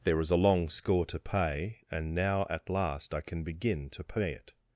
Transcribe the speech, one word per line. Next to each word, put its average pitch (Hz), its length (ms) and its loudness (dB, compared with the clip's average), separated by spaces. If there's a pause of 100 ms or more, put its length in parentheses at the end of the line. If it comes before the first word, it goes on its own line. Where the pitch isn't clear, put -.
There 80 160 4
is 80 120 0
a 87 40 6
long 90 340 4
score 90 360 2
to 80 140 -6
pay, 87 640 -2 (100)
and 80 240 -2
now 98 340 2
at 82 200 -6
last 87 440 -2
I 76 80 -2
can 82 220 -6
begin 82 480 -2
to - 120 -10
pay 92 300 -2
it." - 200 -14 (220)